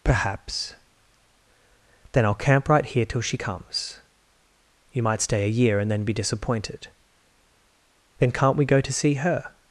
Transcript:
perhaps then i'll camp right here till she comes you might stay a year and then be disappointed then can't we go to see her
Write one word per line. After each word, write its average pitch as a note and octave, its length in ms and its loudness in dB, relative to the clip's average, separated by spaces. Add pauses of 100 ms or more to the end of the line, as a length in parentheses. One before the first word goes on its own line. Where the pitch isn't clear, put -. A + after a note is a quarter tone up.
perhaps - 680 -2 (1400)
then A#2+ 120 4
i'll G#2 80 2
camp C3+ 340 2
right D3 180 4
here A#2 200 -2
till A#2+ 160 -6
she - 160 -4
comes - 680 -8 (920)
you B2 100 -2
might A2 220 0
stay G2+ 220 0
a G#2+ 100 0
year A2+ 240 4
and G#2 120 0
then G#2 140 0
be A2 80 -2
disappointed - 760 -4 (1300)
then B2+ 120 4
can't C3+ 280 2
we D3 80 4
go C3+ 160 4
to C3+ 100 -6
see C#3+ 220 0
her D3 420 -4 (140)